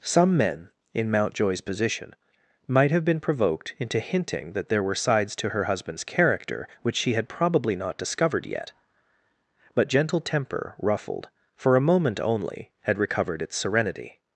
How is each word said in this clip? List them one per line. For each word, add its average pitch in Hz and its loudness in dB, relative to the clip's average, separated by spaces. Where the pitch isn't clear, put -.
Some 180 4
men, 87 0
in 113 0
Mountjoy's 104 0
position, 107 -4
might 135 4
have 165 2
been 160 2
provoked 110 0
into 117 -2
hinting 92 -4
that 98 -6
there 107 2
were 95 -2
sides 107 0
to - -4
her 98 -2
husband's 92 -4
character - -2
which 117 -2
she - -2
had 113 -2
probably 151 0
not 92 -6
discovered 131 -2
yet. 50 -8
But 113 4
gentle 156 2
temper - -4
ruffled 95 -2
for 131 4
a 131 6
moment 151 2
only - -2
had 101 2
recovered 87 0
its - -10
serenity. 98 -2